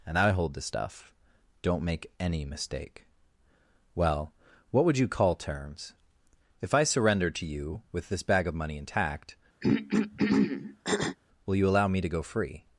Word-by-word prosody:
"And 80 +2 -4
I 100 +3 +7
hold 85 -6 0
the - - -10
stuff. - - -6 0.5
Don't 90 -1 0
make 85 -1 -4
any 85 -4 -2
mistake." 75 +1 -8 0.9
"Well, 75 -3 +1 0.4
what - - +6
would 160 -5 +4
you 130 -1 +4
call - - +3
terms?" 75 -1 -9 0.7
"If - - -7
I 145 +3 +7
surrender 105 - +4
to 85 - -6
you, 75 0 -7
with - - -6
this - - -3
bag 95 -2 +3
of 85 - -3
money 75 -2 -5
intact, 70 -1 -3 2.1
will 95 - 0
you 95 0 +4
allow 100 +1 +5
me 95 0 +1
to 90 - -2
go 80 -2 -2
free?" - - -5
85 Hz, 155 wpm, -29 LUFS, 75-95 Hz, 2.1 s, I